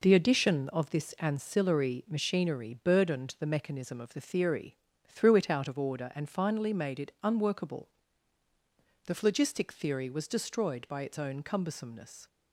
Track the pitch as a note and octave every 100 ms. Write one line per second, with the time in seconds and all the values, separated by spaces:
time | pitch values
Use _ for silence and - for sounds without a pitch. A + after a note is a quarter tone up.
0 | F#3+ F#3+ A#3+ B3+ A3+ D3+ C3+ E3 - D#3+
1 | - - D#3+ C#3 - G#3 F#3 D#3 C3+ B2
2 | - D3+ - F3+ F3 C3+ A2 A#2+ F3+ F#3
3 | F3+ C3+ C3 - D3+ D3+ - C#3 B2+ A#2+
4 | A#2+ C3 - F3+ F3 C#3 - _ _ _
5 | _ - A3 G#3+ - D3 C3+ C3 C#3 B2+
6 | B2+ D3 D3 - G3 A3 G#3+ G3+ C#3+ C3
7 | C#3+ _ G#3+ A3+ G#3 G3 D3+ C3+ - _
8 | _ _ _ _ _ _ _ _ _ _
9 | - F3 G#3+ G3+ C#4+ - - - D3+ C3+
10 | C3 C#3+ - A#3 - - G3 B2 - C#3
11 | C#3 - C#3+ C#3 C#3+ G3+ E3+ - B2 A2+
12 | - - - _ _